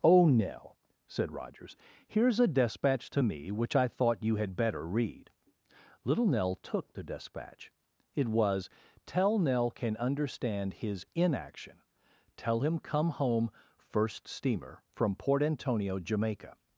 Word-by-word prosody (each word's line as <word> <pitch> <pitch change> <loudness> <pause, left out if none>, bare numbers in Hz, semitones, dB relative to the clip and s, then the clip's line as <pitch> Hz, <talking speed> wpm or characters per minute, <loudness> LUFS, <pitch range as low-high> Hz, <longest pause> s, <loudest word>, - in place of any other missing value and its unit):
"Oh, 180 +2 +10
Nell," 120 - +2 0.3
said - - -3
Rogers, - - -11 0.3
"here's 235 +2 +3
a 245 - +7
despatch 135 -1 +1
to 140 - +2
me 95 - 0
which 115 +3 -2
I 125 - +5
thought 120 -2 +1
you 110 0 +2
had 105 -3 -3
better 110 -5 -1
read." 110 +5 -2 0.7
Little 235 0 +3
Nell 95 - +2
took - - -5
the - - -9
despatch. - - -11 0.4
It 135 -5 +1
was: 100 -4 +1 0.4
"Tell 200 +4 +2
Nell 125 -8 +2
can 115 -2 -3
understand 120 -7 -2
his 100 -4 -5
inaction; 160 - -1 0.6
tell 115 0 0
him 160 +4 +1
come 155 +3 0
home 115 -6 +1 0.3
first 105 0 -2
steamer - - -4
from 100 - 0
Port 140 +6 +2
Antonio, 115 -10 0
Jamaica." 105 +3 -3
120 Hz, 140 wpm, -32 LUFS, 105-145 Hz, 0.7 s, Oh